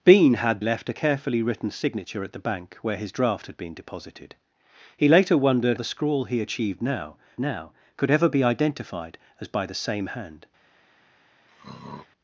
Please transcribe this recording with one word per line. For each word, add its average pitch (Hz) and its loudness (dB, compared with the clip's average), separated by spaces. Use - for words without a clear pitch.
Bean 180 10
had 107 -2
left 113 -2
a 117 -6
carefully 135 -2
written 110 -2
signature 107 -6
at 95 -10
the 98 -12
bank 95 -8
where 110 -2
his 95 -8
draft 117 -2
had - -16
been 85 -10
deposited. - -16
He 147 2
later 175 6
wondered 123 2
the 113 -4
scrawl 143 -4
he 117 -4
achieved 104 -4
now 98 -6
now 101 -6
could 139 0
ever 151 4
be 139 2
identified 120 -2
as 110 -12
by 98 -4
the 92 -10
same 104 -4
hand. 82 -14